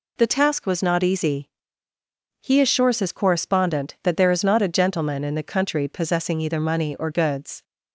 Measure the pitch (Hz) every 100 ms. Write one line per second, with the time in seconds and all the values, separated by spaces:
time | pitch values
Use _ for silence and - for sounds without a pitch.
0 | _ - 233 - 294 294 - 180 180 175
1 | 180 190 160 143 143 _ _ _ _ _
2 | _ _ _ _ - 269 277 - 254 240
3 | 185 - 196 170 - 190 180 156 139 -
4 | 185 170 185 180 196 226 196 180 185 175
5 | 151 139 147 151 - 196 190 156 143 -
6 | 165 170 - 160 156 160 156 165 151 -
7 | 160 165 160 139 - - _ _ _